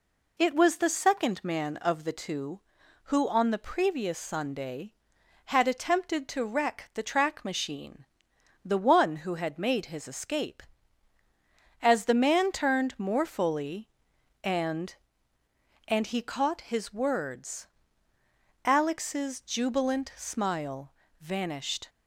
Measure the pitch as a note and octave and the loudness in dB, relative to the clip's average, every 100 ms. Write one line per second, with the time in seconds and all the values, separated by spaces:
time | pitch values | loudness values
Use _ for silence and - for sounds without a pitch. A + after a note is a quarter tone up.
0 | _ _ _ - E4 C#4+ E4+ E4 E4+ - | _ _ _ 2 2 6 6 6 0 4
1 | F#4+ G4 C4 F#3 F3+ D#3+ D3+ D3+ F3 D#3 | 4 4 0 0 -2 -2 -2 0 0 0
2 | D#3 D#3 - D3 C#3 F#3 _ _ _ _ | -4 -6 -6 -4 -4 -10 _ _ _ _
3 | - C#4+ C#4+ A3 A#3 G#3+ - - F#4+ D#4 | 0 0 2 2 2 0 -4 0 0 0
4 | G3 E3 - D#3+ C#3+ C#3 C3 B2+ G#3 _ | -4 -4 -6 -4 -4 -6 -6 -8 -12 _
5 | _ _ _ _ - C4+ B3+ B3+ - F4+ | _ _ _ _ 2 4 4 0 2 0
6 | F4+ D#4 C4 C#4 A3 B3+ C#4+ - - - | 2 -4 -4 -4 -2 0 -2 -6 -10 -8
7 | - C#4 C#4 - G3+ F3+ - C#3+ D3 - | -2 0 0 -2 -6 -6 -6 -8 -10 -18
8 | - _ _ _ _ _ F#3 G3 G#3 F4 | -20 _ _ _ _ _ -2 2 6 6
9 | G3+ D#3 E3+ E3 E3+ D3 G#3+ - - D#3 | 6 0 -6 -4 -4 -2 0 0 -2 -10
10 | - - - D4+ G#3 - - _ _ _ | -10 -12 -6 -4 -4 -8 -20 _ _ _
11 | _ _ _ _ _ _ _ _ A#3 A#3 | _ _ _ _ _ _ _ _ 4 4
12 | - A#3+ C4+ E4+ F#4+ - C#4+ C4 C4 - | 4 4 6 4 2 0 0 2 0 -4
13 | G3 A#3 D#4+ - E3+ D3+ C#3+ F#3 A3 _ | -2 0 -2 0 0 0 -6 -10 -14 _
14 | _ _ _ _ G3 F3+ D#3+ D#3+ F#3 - | _ _ _ _ -2 0 0 -4 -6 -12
15 | _ _ _ _ _ _ _ _ - A3 | _ _ _ _ _ _ _ _ -2 -2
16 | G#3+ A#3+ A3+ A#3 C#4 E4+ - A3+ - G3+ | 0 -4 -4 0 0 0 -4 -4 -4 -2
17 | C4+ A#3+ C#3+ B2 - - - _ _ _ | 0 0 -4 -8 -12 -14 -14 _ _ _
18 | _ _ _ _ _ _ - C#4+ D#4 D#4+ | _ _ _ _ _ _ 2 4 2 -2
19 | - C#4+ C#4 B3+ - A3+ B3+ B3+ C4 C4 | -6 -4 -4 -8 -8 -2 0 0 0 -2
20 | C4+ - - - G3 E3 C#3+ C3+ C#3 _ | -4 -10 -8 -2 -2 -2 -4 -8 -14 _
21 | _ _ D#3 F#3+ F3+ C#3+ - - - _ | _ _ -6 -4 -4 -6 -6 -6 -8 _